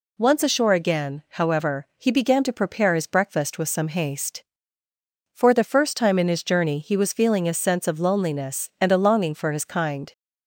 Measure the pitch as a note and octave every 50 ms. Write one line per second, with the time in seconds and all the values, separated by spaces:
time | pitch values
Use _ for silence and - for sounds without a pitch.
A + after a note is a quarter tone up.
0 | _ _ _ - G#3+ B3+ D4+ D4+ D#4 C#4 - - A#3 G#3+ F#3+ F3 E3 F3+ E3 D3+
1 | D3 C#3 C#3 D3 _ _ - - E3+ E3 E3 D#3 D#3+ D3+ C#3 C3+ - _ _ _
2 | - B3+ A#3 C#4 A#3 C4 B3+ C#4 C4+ C4 A#3 - G#3 F#3+ - - G#3+ F#3+ E3+ E3
3 | D#3+ _ - F#3 G3+ _ - D#3 D3 - - - D#3+ - - E3+ D#3 D#3+ D3+ F3+
4 | D#3+ C#3+ C#3 C#3 - - - - _ _ _ _ _ _ _ _ _ _ _ _
5 | _ _ _ _ _ _ _ - - A#3+ A#3+ A#3+ G#3+ - - C4+ D4+ D4 - -
6 | A#3+ G#3 F#3+ F#3 F3 F3 F3 E3 - - F3+ F3+ E3+ D#3 C#3+ C#3+ D3 - G#3 F#3+
7 | G3+ G3 - - A3+ A3+ A3 F#3+ E3+ E3+ E3 - - F#3+ F3+ F3+ - F3+ D#3+ D#3
8 | E3+ F3+ G3 G3+ F#3 D#3+ D3 C#3+ C3+ C3+ C3+ - - - _ _ F#3+ F3+ F#3+ F#3
9 | G3 G3+ A3+ A3 F#3+ D#3 D3+ - - D#3 D3 D3+ - - - F3+ E3 D3+ C#3+ C#3
10 | D3 - _ _ _ _ _ _ _